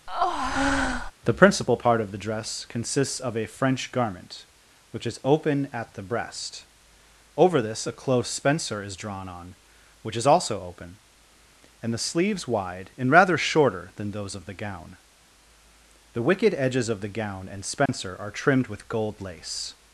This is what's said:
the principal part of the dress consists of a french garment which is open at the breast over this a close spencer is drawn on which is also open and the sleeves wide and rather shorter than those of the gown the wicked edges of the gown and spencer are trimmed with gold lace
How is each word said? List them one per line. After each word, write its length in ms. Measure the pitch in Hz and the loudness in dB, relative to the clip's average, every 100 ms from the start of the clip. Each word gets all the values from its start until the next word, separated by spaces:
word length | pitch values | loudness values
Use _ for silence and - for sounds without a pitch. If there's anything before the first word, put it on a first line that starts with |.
| - 185 359 330 262 269 277 277 262 247 - - | -8 -2 0 0 -2 2 2 2 0 -2 -6 -2
the 80 | - | -2
principal 460 | 113 190 202 123 117 | 8 8 8 0 2
part 240 | 120 117 | 4 4
of 80 | 101 | 0
the 80 | 101 | -6
dress 480 | 101 110 113 - - | -6 -6 -6 -10 -6
consists 500 | 117 110 143 139 - | -6 -2 0 0 -2
of 160 | 123 | -4
a 120 | 113 107 | -4 -6
french 440 | - 135 131 - | 0 0 0 -2
garment 520 | 127 117 87 95 - - _ _ _ _ | -2 -2 -4 -14 -20 -20 _ _ _ _
which 160 | 113 120 | -8 -8
is 120 | - | -4
open 440 | 127 156 156 143 139 | 2 2 2 -2 -2
at 220 | 117 110 | -8 -10
the 80 | - | -12
breast 640 | 95 117 85 - - - - _ _ _ - - _ | -6 -6 -6 -10 -12 -12 -20 _ _ _ -20 -20 _
over 280 | - 180 156 | 4 6 6
this 240 | 107 110 123 | 0 -4 -8
a 60 | |
close 360 | - - 127 113 | -6 2 2 2
spencer 540 | - 139 160 - 107 | 0 0 0 -2 -6
is 120 | 101 | -8
drawn 320 | 90 107 95 95 | -10 -10 -8 -10
on 280 | 87 87 - _ - - _ | -12 -16 -20 _ -20 -20 _
which 140 | 113 107 | -6 0
is 100 | 127 | 4
also 360 | 170 - 104 90 | 4 4 -6 -6
open 300 | - 90 101 _ _ _ _ _ _ - _ | -12 -16 -16 _ _ _ _ _ _ -20 _
and 120 | 117 | -6
the 40 | 113 | -4
sleeves 480 | - 170 196 202 - | -2 0 0 0 -2
wide 440 | 110 92 90 95 - | -2 -2 -8 -12 -2
and 120 | 127 | 6
rather 280 | 160 190 151 | 8 8 4
shorter 540 | - 160 135 92 90 - | 4 6 4 2 -12 -8
than 140 | 104 | -6
those 240 | 104 98 | -6 -8
of 100 | 98 | -10
the 80 | 87 | -12
gown 440 | 92 104 92 82 92 _ _ _ _ _ _ _ _ _ _ _ | -10 -10 -10 -14 -20 _ _ _ _ _ _ _ _ _ _ _
the 80 | 117 | -2
wicked 340 | 120 196 220 160 | 0 4 2 2
edges 320 | 131 127 113 | 0 0 0
of 100 | 107 | -2
the 80 | 104 | -4
gown 400 | 104 107 95 92 | -6 -6 -6 -10
and 140 | 98 | -10
spencer 500 | 98 - 135 127 95 90 | -10 0 0 0 -8 -8
are 100 | 104 | -10
trimmed 360 | - - 131 120 | -2 2 2 0
with 200 | 101 - | -6 -6
gold 320 | 113 107 104 | -4 -4 -6
lace 560 | 95 80 - - - - _ | -12 -12 -12 -10 -10 -14 _